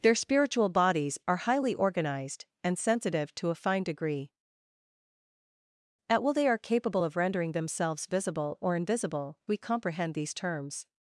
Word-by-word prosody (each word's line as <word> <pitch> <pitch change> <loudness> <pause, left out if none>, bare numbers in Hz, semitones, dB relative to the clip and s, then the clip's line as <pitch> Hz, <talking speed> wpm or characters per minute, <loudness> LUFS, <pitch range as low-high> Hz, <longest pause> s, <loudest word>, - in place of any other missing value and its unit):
Their 225 +1 +8
spiritual 270 -4 +3
bodies 175 -6 +3
are 180 0 +1
highly 250 -1 +2
organized 145 -8 -1 0.2
and 180 0 0
sensitive 195 - 0
to 170 - -1
a - - -3
fine 190 +3 0
degree. 150 -5 -4 1.8
At 230 +1 +4
will 290 - +4
they 295 -2 +3
are 235 -2 +4
capable 230 -5 +1
of 165 -1 -2
rendering 175 -2 +1
themselves 160 -1 -2
visible 175 -6 -2
or 180 -1 +1
invisible, 160 -7 -2
we 210 - 0
comprehend 180 -8 -3
these 150 -1 -4
terms. 155 -7 -5
180 Hz, 145 wpm, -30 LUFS, 160-225 Hz, 1.8 s, Their